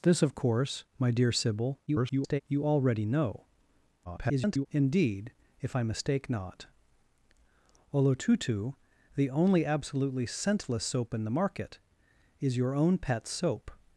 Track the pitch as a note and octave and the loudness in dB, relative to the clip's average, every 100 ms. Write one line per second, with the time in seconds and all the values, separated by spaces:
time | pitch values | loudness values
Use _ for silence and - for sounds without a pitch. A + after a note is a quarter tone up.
0 | E3+ E3+ D3 - B2+ A2+ C3+ - - _ | 4 4 2 2 0 2 -2 -6 -14 _
1 | B2 A#2 B2 - A#2+ G#2 B2 C#3 - D3+ | 0 2 2 2 -2 -2 -4 -6 -4 -2
2 | B2 C3+ C3+ C#3+ _ C#3+ D3 D3+ C3 A2 | 0 -2 -2 -4 _ -2 2 2 2 2
3 | G#2+ C#3+ B2+ - _ _ _ _ _ _ | 0 0 -2 -4 _ _ _ _ _ _
4 | F2 F2 A#2+ C3+ G#3 C#3 C#3 D3+ C#3 F3+ | -14 -6 -2 0 0 -2 -2 0 2 2
5 | C#3 G2 A2 _ _ _ B2+ B2+ A2+ G2+ | 2 -2 -10 _ _ _ -4 -2 -2 -2
6 | - C#3 - A#2 F2+ - - _ _ _ | -2 -2 -2 -6 -6 -12 -20 _ _ _
7 | _ _ _ _ _ _ _ _ _ C#3 | _ _ _ _ _ _ _ _ _ 2
8 | C3+ B2+ - A#3 - G#2+ A2+ - _ _ | 2 2 2 2 2 -2 -4 -8 _ _
9 | _ - C#3 C3+ F#3 F3+ D3 D3+ - C3+ | _ -2 0 4 4 4 2 -2 -2 -2
10 | C#3 C3 A#2 - - G#3 - A#2 - C3 | -2 -2 -4 -2 -2 -2 -2 -4 -2 -4
11 | A#2 A2+ G#2+ C3+ F#3+ - - - _ _ | -2 -4 -2 0 -2 -4 -10 -12 _ _
12 | _ _ _ _ C#3 B2 B2+ C#3 E3 F#3 | _ _ _ _ -2 0 0 2 2 2
13 | - A#2 - - E3+ A2 - - _ | 0 -2 -4 -2 -2 -2 -8 -20 _